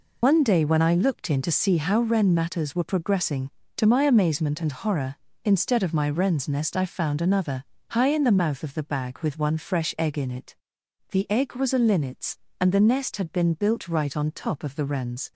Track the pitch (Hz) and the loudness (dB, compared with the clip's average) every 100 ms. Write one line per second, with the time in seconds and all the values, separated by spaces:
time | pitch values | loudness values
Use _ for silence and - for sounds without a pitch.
0 | _ _ 254 320 240 175 151 160 165 175 | _ _ 2 4 4 4 4 4 4 4
1 | 254 - - 139 151 151 - 170 156 214 | 2 -2 -2 -2 0 -2 0 0 2 0
2 | 226 226 202 170 165 175 151 180 170 180 | 2 2 4 2 0 -4 -4 -4 -2 -2
3 | 170 196 - 139 131 - - - 214 247 | 0 -2 -2 -4 -6 -12 -16 0 2 4
4 | 285 233 175 147 151 147 156 131 214 175 | 4 4 2 0 -2 -2 -4 -4 -2 -2
5 | 131 - - - 220 196 - 240 185 156 | -4 -8 -20 -6 0 0 2 0 2 0
6 | 147 151 190 156 - 143 156 185 185 - | 0 0 0 0 -2 -2 -2 -2 -4 -2
7 | 156 147 175 196 170 131 - - _ 226 | -2 0 0 0 -2 -6 -8 -20 _ 0
8 | 269 311 269 190 165 135 147 160 147 139 | 0 2 2 2 2 -2 -4 -6 -4 -4
9 | 127 - 156 156 151 160 - 175 160 - | -4 -4 -4 -2 -2 -2 -2 -2 -2 -2
10 | 160 143 131 123 - _ _ _ _ _ | -2 -2 -4 -6 -12 _ _ _ _ _
11 | _ 190 202 220 269 247 262 262 226 190 | _ -2 0 -2 -2 -2 -2 2 2 2
12 | 135 - - - - _ 185 196 214 269 | -2 -6 -12 -12 -20 _ 0 4 4 2
13 | 262 - 175 180 170 160 208 226 - 165 | -4 -6 -4 0 0 0 0 -2 -2 -2
14 | 147 151 151 - 247 151 143 - 143 139 | 0 -2 -4 -4 -6 -4 -6 -4 -4 -2
15 | 123 120 - | -4 -8 -10